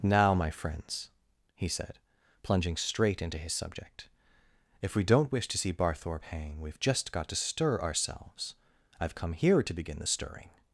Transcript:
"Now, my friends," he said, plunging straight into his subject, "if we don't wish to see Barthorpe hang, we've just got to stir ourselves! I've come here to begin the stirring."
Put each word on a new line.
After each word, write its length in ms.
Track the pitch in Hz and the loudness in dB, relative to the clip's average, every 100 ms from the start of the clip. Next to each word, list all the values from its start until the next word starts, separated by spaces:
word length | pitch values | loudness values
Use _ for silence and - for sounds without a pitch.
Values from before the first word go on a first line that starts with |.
"Now, 300 | 101 104 101 | 6 8 8
my 160 | 92 80 | 6 2
friends," 600 | - 82 78 - - - _ _ _ _ | -2 -6 -6 -8 -10 -10 _ _ _ _
he 120 | _ 87 | _ -4
said, 320 | - 85 - _ _ _ _ | -4 -6 -12 _ _ _ _
plunging 340 | - 95 85 82 | 0 2 2 -2
straight 440 | - - 107 92 | -4 2 2 2
into 160 | 85 80 | -6 -6
his 160 | 80 | -6
subject, 560 | - 82 - - - - _ _ _ _ _ _ _ | -6 -6 -10 -14 -20 -20 _ _ _ _ _ _ _
"if 140 | 98 | -2
we 80 | 107 | 0
don't 280 | 95 120 147 | 6 6 6
wish 160 | 127 - | -2 -2
to 80 | - | -2
see 140 | 95 | -2
Barthorpe 520 | 85 87 78 85 80 | 2 2 2 -4 -6
hang, 380 | - 80 76 78 | -6 -8 -8 -8
we've 180 | 78 - | -10 -2
just 320 | 135 131 - | 0 0 -2
got 160 | 87 78 | -6 -4
to 60 | 78 | -4
stir 440 | - - 160 113 | -4 0 0 0
ourselves! 760 | 85 82 - - - - - - _ _ _ - | 0 -2 -4 -8 -16 -14 -14 -14 _ _ _ -4
I've 160 | 82 - | -4 -2
come 180 | 85 | -6
here 300 | 80 165 185 | 2 4 4
to 100 | - | 2
begin 260 | 85 80 78 | -4 -6 -6
the 80 | |
stirring." 460 | 82 - - - - _ _ | -4 -4 -6 -12 -18 _ _